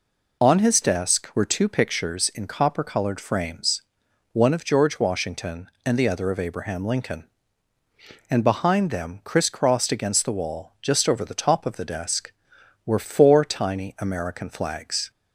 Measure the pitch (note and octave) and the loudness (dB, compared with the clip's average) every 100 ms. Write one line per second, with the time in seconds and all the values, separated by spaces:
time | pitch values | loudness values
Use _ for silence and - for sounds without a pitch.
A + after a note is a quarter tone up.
0 | _ _ _ _ A#2+ F3 A3+ G#3+ - F2+ | _ _ _ _ 4 6 4 2 2 0
1 | F2+ - - A#2+ G2+ - G3+ - A#2 - | 0 -4 -2 -2 -2 0 0 0 -2 -2
2 | E2 F2 - - G2 - D3 - D3+ A#2 | -6 -4 -6 -6 -10 0 0 0 -4 -2
3 | G2+ F#2+ - G2+ E2+ D#2 - - _ _ | -2 -6 -4 -4 -4 -6 -4 -4 _ _
4 | _ _ _ A#2 A#2+ E3 - C#3 D3 - | _ _ _ 2 2 2 0 2 2 0
5 | G2+ F2+ G2 E2+ F#2 E2+ F2+ _ C3 A#2+ | -2 -2 -6 -6 -8 -10 -14 _ -2 2
6 | B2 F2+ F#2+ F#2+ F2 F2 F#2+ F#2 G2+ B2+ | 2 0 -2 -2 -4 -6 -8 -6 -4 -4
7 | - D#2+ - _ _ _ _ _ _ _ | -6 -12 -12 _ _ _ _ _ _ _
8 | - - _ B2 A#2 A2 F3 G3 F#3 F2+ | -20 -20 _ 2 4 2 2 2 0 -2
9 | E2 G2 - - - - C3 B2+ - A#2 | -6 -12 -2 0 0 0 2 2 0 -2
10 | G#2 G2+ - G2 D#2+ D#2+ - _ - C3+ | -2 -2 -2 -4 -4 -8 -12 _ -2 0
11 | - A#2+ F2+ - - D#3+ B2+ - F2 E2 | 2 0 -4 -4 0 0 0 -6 -8 -8
12 | E2+ - - _ _ - - _ - G#2+ | -4 -6 -6 _ _ -20 -20 _ -2 -2
13 | - - C#3+ D3 D3+ - G2 F#2+ F#2+ - | -2 6 8 8 4 -4 -2 -2 -8 -6
14 | G2 F#2 F2 - F#2 - E2+ D2+ - - | -6 -4 -6 -6 -12 -8 -8 -8 -8 -8
15 | - _ _ | -8 _ _